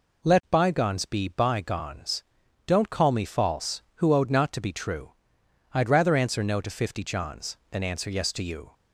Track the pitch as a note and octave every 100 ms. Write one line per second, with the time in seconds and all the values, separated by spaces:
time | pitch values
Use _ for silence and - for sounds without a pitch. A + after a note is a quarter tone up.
0 | _ _ D#3 F3+ _ D#3+ F#3 D#3+ A2 F#2+
1 | - G#2+ F#2+ - A#2+ A2+ F2 F2 D2+ C#2
2 | - - _ _ _ _ - F#3 A3 -
3 | D#3 A#2+ G2 - G2 D2+ - - _ _
4 | E3 C#3+ B2+ C3+ - - G2+ - - D#2
5 | - _ _ _ _ _ _ C3 A#2 D3
6 | E3+ D3 B2+ - G#2 G#2 G2 - A2 -
7 | F#2 G2 D#2 A#1+ - - _ G2+ F#2 F2+
8 | - F#2+ F2 - F2 D#2 - _ _